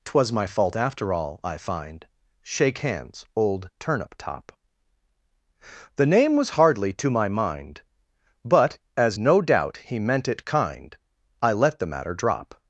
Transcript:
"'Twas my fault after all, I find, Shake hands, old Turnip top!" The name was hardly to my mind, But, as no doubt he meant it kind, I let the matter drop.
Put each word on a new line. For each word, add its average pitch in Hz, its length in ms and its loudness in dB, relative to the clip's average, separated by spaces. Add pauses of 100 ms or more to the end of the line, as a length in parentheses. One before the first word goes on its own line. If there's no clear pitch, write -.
"'Twas 127 280 0
my 107 160 -2
fault 95 280 0
after 113 380 -2
all, 78 300 -4
I 82 160 -6
find, 80 480 -8 (340)
Shake - 380 0
hands, 82 440 -6 (120)
old 98 340 0 (100)
Turnip - 380 -4
top!" - 340 -10 (1500)
The 139 100 4
name 277 300 4
was 285 140 0
hardly 113 420 4
to 139 180 -2
my 113 160 2
mind, 80 540 -4 (640)
But, 131 340 4 (180)
as 113 220 2
no 139 240 4
doubt 117 380 0
he - 200 -8
meant 127 300 -2
it - 160 -6
kind, 76 500 -4 (480)
I 117 120 2
let 135 240 2
the 92 80 -4
matter 76 280 -8
drop. 87 560 -4